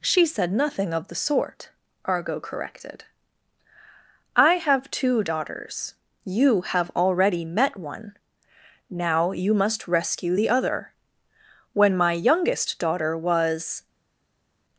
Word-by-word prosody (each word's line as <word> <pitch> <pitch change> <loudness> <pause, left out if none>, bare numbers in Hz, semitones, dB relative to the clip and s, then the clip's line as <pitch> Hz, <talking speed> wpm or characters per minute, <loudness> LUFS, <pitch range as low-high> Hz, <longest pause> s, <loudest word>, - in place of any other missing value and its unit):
"She 360 -3 +5
said 200 - -2
nothing 200 - -1
of 165 +2 -3
the - - -12
sort," 295 - -2 0.4
Argo - - -2
corrected. - - -10 1.3
"I 330 +4 +7
have 280 -6 +1
two 255 -4 +1
daughters. 160 -4 -5 0.3
You 220 +1 +3
have 180 -1 -1
already 185 -1 +2
met 205 +10 0
one. 200 +5 -11 0.7
Now 175 -1 0
you 195 +3 0
must 215 +1 0
rescue 175 +1 0
the 210 +4 +2
other. 255 +2 0 0.8
When 205 -2 +4
my 175 -1 +3
youngest 340 - +1
daughter 160 -1 -1
was 165 -1 -1
190 Hz, 115 wpm, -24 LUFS, 170-235 Hz, 1.3 s, I